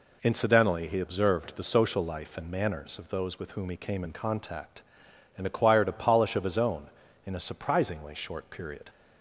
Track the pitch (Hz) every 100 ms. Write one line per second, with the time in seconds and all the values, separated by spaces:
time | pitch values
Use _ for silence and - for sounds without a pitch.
0 | _ _ 120 113 110 113 110 85 82 95
1 | 87 87 104 87 - - 90 120 110 101
2 | 82 78 78 - 85 92 104 80 - -
3 | 87 95 92 - 92 - 92 90 - 98
4 | 87 - 110 110 - 80 - - _ _
5 | - - _ - 95 - 113 110 95 87
6 | - 117 107 104 92 95 120 80 73 -
7 | _ _ - 92 - 92 - 160 123 80
8 | 76 76 - 80 - - 82 73 - _
9 | _ _